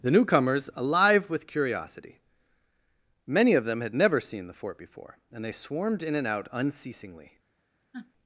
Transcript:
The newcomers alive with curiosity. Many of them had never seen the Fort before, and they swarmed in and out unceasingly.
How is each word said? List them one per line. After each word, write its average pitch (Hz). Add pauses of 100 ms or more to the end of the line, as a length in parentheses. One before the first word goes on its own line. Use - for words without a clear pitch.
The 123
newcomers 139
alive 175
with 160
curiosity. 113 (1040)
Many 214
of 120
them 113
had 113
never 156
seen 98
the 87
Fort 98
before, - (140)
and 110
they 110
swarmed 185
in 156
and 143
out 104
unceasingly. 113 (920)